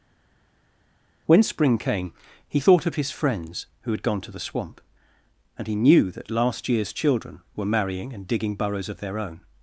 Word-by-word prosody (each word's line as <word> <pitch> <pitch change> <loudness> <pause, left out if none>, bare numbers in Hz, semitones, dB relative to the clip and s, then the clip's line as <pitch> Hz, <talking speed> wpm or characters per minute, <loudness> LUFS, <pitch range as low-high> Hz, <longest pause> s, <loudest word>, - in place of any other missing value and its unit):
When 165 +7 +8
spring 145 - +2
came 90 -5 -3 0.3
he 145 - 0
thought 175 +4 +6
of 170 - -1
his 140 -3 -1
friends 95 - -3 0.2
who 115 - -4
had 110 - -3
gone 105 -5 -1
to - - -12
the - - -11
swamp - - -6 0.8
and - - -7
he 105 - -2
knew 125 - +6
that - - -13
last 120 +1 -1
year's 110 -5 0
children 140 -7 -1 0.2
were 105 - -4
marrying 105 +2 -1
and 100 -5 -11
digging 110 -3 -1
burrows 100 -2 -3
of 105 - -8
their 100 +1 -6
own. 90 -7 -6
110 Hz, 180 wpm, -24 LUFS, 100-135 Hz, 0.8 s, When